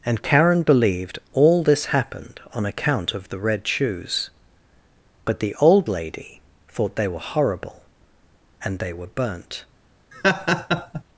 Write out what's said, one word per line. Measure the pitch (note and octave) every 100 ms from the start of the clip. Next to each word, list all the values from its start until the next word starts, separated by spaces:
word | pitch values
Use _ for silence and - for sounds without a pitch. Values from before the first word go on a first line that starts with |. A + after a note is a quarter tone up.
And | A#2+ A#2
Karen | - C#3+ E3+ F3
believed | D#3+ C3 A2+ F2+ F#2 - _
all | C3 D3+ F3
this | D3+ C#3+ -
happened | C#3 - - - - -
on | A#2+
account | G2+ - D3 B2+ F2
of | G2 F#2
the | F#2+
red | G#2+ G#2+ -
shoes, | - C3+ F2+ F2 - - _ _ _ _ _ _ _ _ _ -
but | -
the | G#2 -
old | D#3 G3 D3+
lady | F2 D#2+ - - - _ _ _
thought | - G#2 -
they | G2+
were | E2+ -
horrible, | D#3 C3 F2+ - - _ _ _ _ _ _ _ _
and | - F#2+
they | F#2
were | E2+ F2
burnt. | - A#2+ F2 - - - _ _ _ _ - G3 - - F3 - E3+ - D3+ _